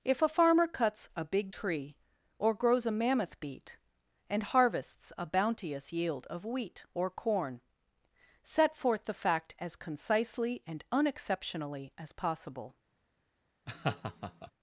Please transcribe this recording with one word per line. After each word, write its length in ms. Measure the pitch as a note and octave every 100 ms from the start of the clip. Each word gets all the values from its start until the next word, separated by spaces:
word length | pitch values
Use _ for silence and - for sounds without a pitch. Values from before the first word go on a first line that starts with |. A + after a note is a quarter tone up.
If 180 | - C4
a 80 | D#4
farmer 380 | - E4 E4 E4+
cuts 420 | - A3 - -
a 80 | -
big 300 | D#3+ G3 G3
tree, 460 | - G3+ D#3+ C#3 - _ _ _ _
or 160 | A3
grows 320 | G#3+ A#3+ B3
a 60 | A#3
mammoth 480 | G#3+ A#3 C4 F3+ -
beet, 380 | D3 C3 - - _ _ _ _ _
and 140 | -
harvests 680 | - C4 B3 E3+ - - - -
a 80 |
bounteous 680 | E3 F#3 G#3+ A3+ E3 C#3 -
yield 340 | E3+ E3+ C3+ -
of 180 | E3+
wheat 400 | G#3 B3+ A3 - -
or 180 | - F3+
corn, 500 | - A3+ G3+ C#3+ B2 _ _ _ _ _ _ _ _
set 320 | - - D#4
forth 300 | - B3+ A3
the 80 | -
fact 420 | G3+ F#3+ D#3+ - -
as 160 | F3
concisely 880 | - - D3+ - G#3+ A3+ - A#3 B3
and 200 | - D#3 -
unexceptionally 1000 | C4 D4 - - F#3+ - E3 D3 C#3+ C3+ -
as 160 | D#3+
possible." 600 | - F3 D#3+ - C3 A#2 _ _ _ _ _ _ _ _ _ - - - - A2 - G2 _ - _